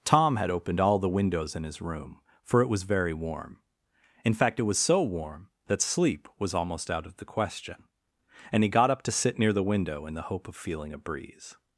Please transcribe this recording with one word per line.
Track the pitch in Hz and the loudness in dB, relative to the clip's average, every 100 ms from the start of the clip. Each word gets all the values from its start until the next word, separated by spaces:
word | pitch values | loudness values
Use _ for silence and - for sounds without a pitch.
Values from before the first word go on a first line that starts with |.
Tom | - 151 160 | 6 4 6
had | 117 92 | 2 0
opened | 90 - 90 | -2 -2 2
all | 95 101 | 4 4
the | 95 | 2
windows | 95 98 85 78 | 2 0 0 -4
in | 85 | -6
his | 78 76 | -8 -8
room, | 82 80 - - _ _ | -8 -8 -10 -18 _ _
for | - 120 | 2 2
it | 123 | 4
was | 104 | 0
very | 92 98 87 | 2 2 2
warm. | 80 82 76 - - _ _ _ _ _ _ | -2 -4 -6 -10 -16 _ _ _ _ _ _
In | 117 | 0
fact | 107 123 - | 4 2 2
it | |
was | 110 98 | 0 2
so | - 185 | 4 2
warm | 143 85 78 76 92 _ - | 2 -2 -6 -12 -18 _ -2
that | 101 | -2
sleep | - - 175 78 - _ | 0 2 2 0 -10 _
was | 98 | -2
almost | 90 87 82 - | -2 -2 -6 -4
out | 82 | -4
of | 78 - | -6 -16
the | |
question, | - - 101 - - - _ _ _ _ _ - - | -8 -4 -4 -4 -14 -16 _ _ _ _ _ -20 -2
and | 110 | 0
he | 107 | 4
got | 113 127 | 4 4
up | 135 | 2
to | - | -2
sit | - 123 120 | 0 -2 2
near | 107 | 2
the | 101 | 2
window | 95 104 82 73 76 | 0 0 -2 -6 -8
in | |
the | 80 | -10
hope | - 95 - | -6 -8 -8
of | |
feeling | - - 80 73 | -12 -8 -6 -8
a | 73 | -10
breeze. | - 71 - - - - _ | -8 -8 -10 -18 -20 -20 _